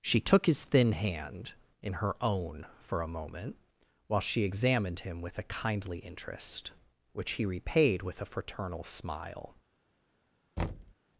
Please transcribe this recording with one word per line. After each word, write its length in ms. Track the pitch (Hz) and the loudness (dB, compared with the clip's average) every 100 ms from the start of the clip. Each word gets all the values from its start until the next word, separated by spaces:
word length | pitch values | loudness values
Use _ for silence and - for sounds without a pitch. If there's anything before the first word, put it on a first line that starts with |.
She 180 | - 113 | 2 2
took 280 | - 196 - | 6 6 8
his 160 | 151 | 6
thin 300 | - 135 120 | 8 6 6
hand 600 | 85 101 80 76 92 - - _ _ | 2 -2 -2 -8 -10 -14 -16 _ _
in 120 | 104 | -8
her 200 | 90 104 - | -2 -2 0
own 440 | 117 98 82 78 - - | 0 0 -2 -8 -14 -18
for 220 | - 87 | -6 -4
a 60 | 82 | -2
moment 500 | 82 78 82 113 - _ _ _ _ _ | -6 -8 -8 -10 -12 _ _ _ _ _
while 140 | 104 | 0
she 220 | - 120 | 2 0
examined 580 | 101 101 123 123 98 85 | 2 2 2 2 0 -4
him 200 | 95 85 | -6 -6
with 160 | 85 - | -6 -8
a 60 | |
kindly 560 | - - 113 107 95 87 | -8 -4 -2 -2 -4 -8
interest, 720 | - 90 - - - - - - _ _ _ | -10 -12 -10 -8 -6 -6 -10 -18 _ _ _
which 220 | - - | -6 -4
he 120 | - | -2
repaid 560 | 104 90 - 160 143 92 | -2 -2 0 4 4 2
with 200 | 92 - | -4 -8
a 40 | |
fraternal 600 | 101 - - - 92 85 | -8 -8 -8 -8 -6 -6
smile. 680 | - - 85 78 85 - - - _ _ _ _ _ _ _ _ _ - - - - _ _ | -2 -2 -2 -6 -8 -12 -16 -20 _ _ _ _ _ _ _ _ _ -4 -4 -4 -16 _ _